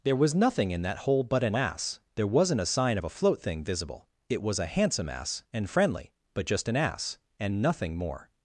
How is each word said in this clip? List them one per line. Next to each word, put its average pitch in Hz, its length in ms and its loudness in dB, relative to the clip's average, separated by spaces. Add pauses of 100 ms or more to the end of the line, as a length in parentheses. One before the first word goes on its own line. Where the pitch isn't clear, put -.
There 135 120 4
was 147 180 4
nothing 175 380 2
in 87 100 0
that 90 180 -2
hole 135 240 2
but 127 200 2
an 107 120 2
ass. 107 440 -2 (160)
There 107 120 0
wasn't 143 340 4
a - 40 0
sign 123 320 2
of 92 80 0
a 87 60 -4
float 190 320 0
thing 80 220 -4
visible. 85 440 -6 (220)
It 120 140 -2
was 107 160 0
a 90 80 -2
handsome 127 420 0
ass, 65 440 -8
and 107 180 -4
friendly, 175 420 0 (220)
but 101 120 -2
just - 220 -2
an 117 80 0
ass, - 420 -2 (220)
and 101 220 -2
nothing 92 340 -2
more." 85 320 -6 (160)